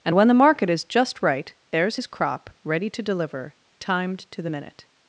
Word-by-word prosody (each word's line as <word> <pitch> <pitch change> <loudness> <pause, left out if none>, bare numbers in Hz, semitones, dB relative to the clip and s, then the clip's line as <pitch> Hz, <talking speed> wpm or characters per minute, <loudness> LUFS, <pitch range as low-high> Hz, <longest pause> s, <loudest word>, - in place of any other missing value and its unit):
And 165 - +1
when 205 +5 +7
the - - +7
market 270 - +6
is 165 -1 0
just 250 +8 0
right, 140 +3 0 0.2
there's 180 +9 +1
his 255 -1 -6
crop, - - -4
ready 160 +7 -2
to 235 - -7
deliver, 155 - -5 0.2
timed 185 0 -4
to 185 - -10
the 170 - -5
minute." 145 -3 -10
185 Hz, 200 wpm, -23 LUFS, 160-230 Hz, 0.2 s, when